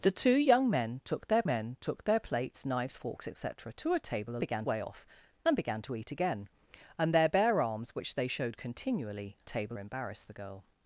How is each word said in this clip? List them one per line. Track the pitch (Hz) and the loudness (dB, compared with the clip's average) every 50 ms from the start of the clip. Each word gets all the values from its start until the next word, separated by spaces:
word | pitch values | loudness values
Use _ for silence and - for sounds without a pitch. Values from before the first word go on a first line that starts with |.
The | - 190 | 4 4
two | 190 - - 254 247 | 2 6 4 6 6
young | 285 294 285 240 254 269 | 6 8 8 6 6 6
men | 247 180 131 117 110 120 135 _ | 4 2 2 0 0 -4 -8 _
took | - 156 - - | -4 -6 -4 0
their | - 214 233 | 2 2 2
men | 226 170 127 113 110 117 131 _ | 4 2 0 0 0 -4 -8 _
took | - - 135 - - | -4 -4 -4 -2 0
their | - 214 226 | 0 0 0
plates, | - - 139 120 127 - - - - | 0 0 -2 -2 -2 -2 -4 -4 -2
knives, | 139 127 123 123 131 - | 0 0 0 0 -2 -4
forks, | - - 123 - - - | -4 -4 -6 -6 -6 -8
et | 120 - | -6 -6
cetera, | - - - - - - 113 | -4 -4 -4 -6 -6 -12 -12
to | - - - 320 359 | -10 -6 -2 0 -2
a | 320 | 0
table | - - - 104 110 117 120 | -2 -2 -4 -4 -4 -4 -4
a | 120 | -4
began | 117 - 117 107 110 | -2 -2 -2 -2 0
way | 127 113 110 | 0 0 0
off, | 95 98 - - - - - - - _ _ _ _ | -2 -6 -8 -12 -20 -20 -20 -20 -20 _ _ _ _
and | 330 302 | 2 2
began | - - - 107 110 - | 2 0 -2 -4 -4 -4
to | - 127 | -4 -6
eat | 110 110 - | -6 -4 -8
again, | 143 - - - 131 101 101 - _ _ _ _ - - - - - | -4 -2 0 0 0 -4 -6 -12 _ _ _ _ -20 -20 -20 -16 -2
and | - 165 165 165 | 0 0 4 6
their | 160 160 160 | 6 4 6
bare | - 185 208 233 220 170 | 6 4 4 4 4 2
arms, | 127 113 110 110 120 - - | 2 0 -2 -4 -6 -6 -8
which | 131 - - - | -6 -6 -4 -2
they | - 127 | -2 -2
showed | 123 - - 139 120 117 | -2 -2 -2 -2 -4 -4
continually, | - - 123 117 - - 262 254 185 120 104 101 104 104 98 95 _ _ | -6 -8 -6 -6 -4 -2 -2 -2 -2 -2 -4 -6 -6 -8 -8 -10 _ _
table | - - 120 107 107 120 101 | -4 -4 -4 -4 -4 -6 -8
embarrassed | 98 104 123 131 127 101 107 - - | -8 -8 -6 -6 -6 -4 -6 -8 -8
the | - 104 | -8 -10
girl. | - 101 98 98 95 - _ _ _ _ | -10 -10 -10 -12 -14 -16 _ _ _ _